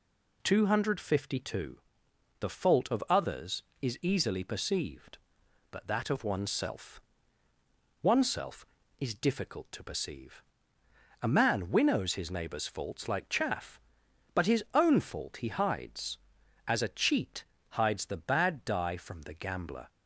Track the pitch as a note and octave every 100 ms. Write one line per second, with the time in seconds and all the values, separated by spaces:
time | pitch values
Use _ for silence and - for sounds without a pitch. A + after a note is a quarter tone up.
0 | _ _ _ _ - G#3 G3+ G#3 G#3 G3
1 | - D3 - B2+ - G2+ D2 B1 _ _
2 | _ _ _ _ F#2 - F#3 C#3 - A2
3 | - F#3+ C#3+ C2+ E2+ - _ _ C3 B2
4 | E3+ G3 A#2 F#2 F#2 G#2+ - G3 F#2+ C2+
5 | - - _ _ _ _ _ - - G#2+
6 | - C#3 G#2+ F#2+ G2+ - F#2 - - -
7 | _ _ _ _ _ _ _ _ _ _
8 | E3+ B3+ B3 - C2+ - - _ _ _
9 | B2+ G#2 C#3+ - - - - - - E2
10 | - C#2 C2 - _ _ _ _ _ _
11 | _ - A2+ D#3 B3+ B2 F2 D#3+ D4 F3+
12 | F#2 - G2+ F2+ E2 D2+ - - C#2+ -
13 | - G2 - - D#4 - - - _ _
14 | _ _ _ - E3+ A3+ - - E4+ C4
15 | - D#2+ C2+ - A2+ G2 G3 E2+ A#1 -
16 | - - _ _ _ _ - A2+ A2 -
17 | - C#4+ C3+ - - _ _ - A2 G2+
18 | - F#2 - C#3 F3+ C#3+ - G2 F2 F2+
19 | - E2+ - - F#2+ F#2 D#2+ C2 - _